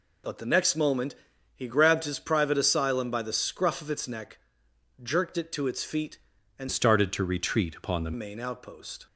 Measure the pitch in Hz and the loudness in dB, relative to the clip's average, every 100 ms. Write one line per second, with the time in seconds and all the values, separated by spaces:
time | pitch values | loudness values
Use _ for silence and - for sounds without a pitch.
0 | _ _ 120 104 113 170 180 156 147 131 | _ _ -10 -8 0 2 2 2 2 2
1 | 135 - _ _ _ _ 127 123 160 165 | -2 -8 _ _ _ _ -2 4 6 6
2 | 147 139 - 156 143 139 135 156 135 127 | 0 -8 -2 0 2 2 2 2 2 0
3 | 123 117 110 104 - - 180 - 147 147 | 0 -2 -2 -4 -4 0 0 0 -6 -6
4 | - 113 107 - _ _ _ _ _ - | -6 -8 -10 -18 _ _ _ _ _ -16
5 | 123 156 185 170 165 - 135 - - 156 | -2 -2 0 -6 -6 -4 -2 -2 -4 -4
6 | 156 - _ _ _ - 135 - 120 107 | -6 -10 _ _ _ -12 -6 4 6 6
7 | 95 - 92 90 - 113 85 - - 87 | 4 0 0 0 0 0 0 -4 -4 -2
8 | 82 82 104 104 123 123 - 80 - - | -2 -4 -8 -8 -8 -8 -12 -16 -14 -16
9 | - | -16